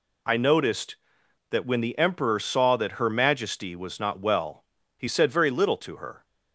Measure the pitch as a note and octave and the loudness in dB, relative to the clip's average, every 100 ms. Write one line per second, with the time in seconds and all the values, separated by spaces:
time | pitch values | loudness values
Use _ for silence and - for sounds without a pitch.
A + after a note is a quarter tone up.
0 | _ _ - A#2 B2+ D#3+ C3 G2+ - - | _ _ -2 0 4 4 4 -2 -8 -16
1 | _ _ _ _ _ A2+ B2 A#2+ A#2 A#2+ | _ _ _ _ _ -4 0 -2 -2 0
2 | F3 F3+ B2+ G#2+ - C3+ B2+ B2 G#2 - | 0 0 0 0 0 2 4 4 0 -2
3 | A#2 A2+ C3+ C#3 G#2+ - G2 F2 F2+ - | -2 2 2 2 -4 -8 -10 -8 -10 -6
4 | G#2 F#2+ G2+ G2 D#2 - _ _ _ _ | -6 -2 0 0 0 -12 _ _ _ _
5 | A#2+ - D3+ C#3+ D3+ B2+ G3 - - D#2 | -6 2 2 4 0 2 0 -2 -6 -12
6 | C2+ - _ _ _ | -14 -14 _ _ _